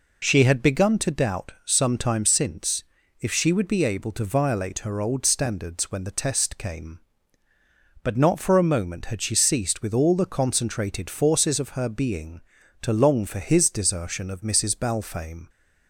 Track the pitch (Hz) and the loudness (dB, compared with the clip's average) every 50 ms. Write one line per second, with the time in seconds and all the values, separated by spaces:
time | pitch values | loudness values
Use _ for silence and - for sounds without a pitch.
0 | _ _ _ _ - - - 139 127 127 135 127 - 151 135 135 190 214 220 202 | _ _ _ _ -2 4 6 6 6 6 4 4 4 2 4 4 4 4 4 2
1 | - 185 143 - 139 110 92 87 - - - _ _ - - - 135 123 123 113 | 0 -2 0 0 0 0 0 -4 -8 -12 -20 _ _ -2 0 2 2 2 0 0
2 | - 123 113 113 104 - - - 156 95 80 80 - - - - - _ _ _ | 0 0 0 2 2 2 2 2 0 -2 -4 -6 -6 -4 -6 -6 -8 _ _ _
3 | _ _ _ _ - 117 - - - 160 175 202 208 - 220 190 156 117 98 95 | _ _ _ _ -6 -4 -2 2 2 2 2 2 0 0 0 0 0 0 -2 -2
4 | - 113 - - 113 95 131 139 143 139 120 98 95 92 - - - 110 104 104 | -4 -6 -4 -4 -4 0 0 2 2 2 0 -2 -4 -4 -6 -8 -6 -4 -4 -2
5 | 104 113 131 131 - - - - 143 123 107 87 90 85 82 - - - - 98 | -2 -2 -2 0 0 0 0 2 0 -2 -2 -6 -8 -10 -6 -8 -6 -6 -6 -6
6 | 92 101 - - - 139 127 - - - - - - 95 80 82 82 80 80 - | -6 -6 -8 -4 -4 -2 -2 -2 -2 -2 -4 -8 -8 -8 -8 -8 -12 -14 -14 -16
7 | _ _ _ _ _ _ _ _ _ _ _ _ _ _ _ _ _ _ _ - | _ _ _ _ _ _ _ _ _ _ _ _ _ _ _ _ _ _ _ -6
8 | _ 127 107 120 143 165 - - - - 190 185 175 165 151 120 95 87 85 85 | _ -2 2 4 4 4 4 2 2 4 4 4 6 4 2 2 0 -2 -8 -8
9 | - - 113 98 - - 113 - - - 160 127 92 - - - - 107 101 123 | -6 -6 -6 -4 -4 0 2 2 2 2 2 0 -2 -4 -4 -4 -4 -2 0 2
10 | 143 170 180 180 180 - - - 131 127 113 - 123 110 - - 107 101 - - | 4 4 4 2 0 -2 0 0 0 0 0 -2 -2 -2 -4 -4 -4 -4 -4 -8
11 | 90 - - - 151 151 160 151 - 160 135 147 135 - - 131 127 117 107 - | -10 -10 -4 2 2 2 4 4 2 0 0 -2 -4 -6 -4 -4 -4 -4 -2 -2
12 | 139 127 101 80 78 80 82 80 - _ _ _ _ _ _ _ - - 110 110 | -2 -2 -2 -4 -6 -10 -14 -16 -20 _ _ _ _ _ _ _ -2 -2 2 6
13 | 131 151 143 120 101 - - 101 - - 156 175 170 - - 110 98 - 101 85 | 6 6 6 4 0 -2 -6 -8 0 2 4 4 4 2 0 0 -2 -2 -2 -4
14 | 85 87 - - 95 95 98 90 - 107 104 - - 104 - _ 127 120 113 110 | -8 -8 -8 -8 -6 -8 -8 -6 -4 0 0 0 0 0 -4 _ -2 -2 -2 -4
15 | 101 - - 87 80 80 82 82 85 - _ _ _ _ _ _ _ | -6 -6 -8 -8 -8 -8 -12 -14 -16 -18 _ _ _ _ _ _ _